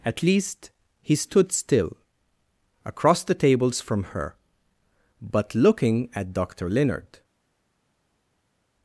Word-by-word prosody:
At 115 +7 -5
least 195 +3 0 0.3
he 150 - +1
stood 185 +5 +2
still, - - 0 0.9
across 175 0 +2
the 185 - 0
tables 125 -5 +2
from 105 -3 -4
her, - - -7 0.9
but 105 0 -3
looking 120 - +3
at 95 -2 -7
Doctor 90 -1 -5
Leonard. 130 +5 -2
125 Hz, 100 wpm, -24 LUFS, 105-175 Hz, 0.9 s, looking